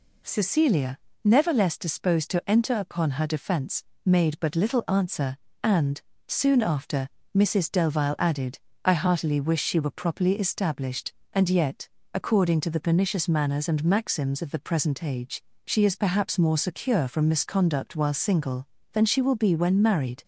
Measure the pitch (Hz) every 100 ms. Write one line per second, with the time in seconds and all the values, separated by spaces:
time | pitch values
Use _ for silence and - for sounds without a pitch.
0 | _ _ - - 185 302 311 165 131 131
1 | - - 208 247 330 269 185 - 175 -
2 | 185 170 - 175 - 220 226 233 190 -
3 | 156 135 156 151 - 165 131 - - -
4 | - 180 160 143 156 165 214 254 - 190
5 | 185 - 135 135 - - - 185 143 143
6 | _ - - - 277 269 185 147 - 139
7 | 135 - - 196 208 202 165 180 160 151
8 | 143 - 175 143 127 - - - - 165
9 | 180 180 156 147 143 165 - 170 143 -
10 | 175 - 180 202 190 - 180 143 131 131
11 | - - - 196 180 180 143 - - -
12 | - 190 - 214 170 160 160 156 170 170
13 | 196 180 - 160 143 143 147 151 160 202
14 | - - 135 139 147 151 - 165 156 139
15 | 156 127 123 - - - - 220 208 190
16 | 190 185 - - 160 156 - - - 208
17 | 131 160 156 156 - 196 175 143 - 156
18 | 147 147 - 180 139 127 - - _ 214
19 | 214 - 262 247 208 160 175 190 220 180
20 | 127 127